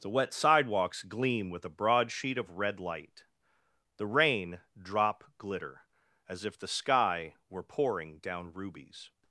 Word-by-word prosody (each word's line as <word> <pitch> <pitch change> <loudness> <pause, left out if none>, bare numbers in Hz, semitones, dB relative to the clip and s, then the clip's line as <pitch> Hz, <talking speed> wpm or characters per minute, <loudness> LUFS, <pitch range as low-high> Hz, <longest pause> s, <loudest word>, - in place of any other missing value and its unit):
The 100 - -9
wet 135 +4 +1
sidewalks 145 -12 +4
gleam 110 -1 -1
with 85 0 -10
a - - -9
broad 115 +8 +3
sheet 130 +1 -3
of 95 -7 -8
red 100 -1 -2
light. 85 -2 -9 0.7
The 105 - -5
rain 105 - +3 0.2
drop 105 +3 0
glitter, 100 -3 -8 0.5
as - - -10
if - - -6
the - - -11
sky 80 -3 +2 0.2
were - - -8
pouring 80 0 -3
down 85 +2 -8
rubies. 95 +1 -13
100 Hz, 150 wpm, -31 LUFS, 90-120 Hz, 0.7 s, sidewalks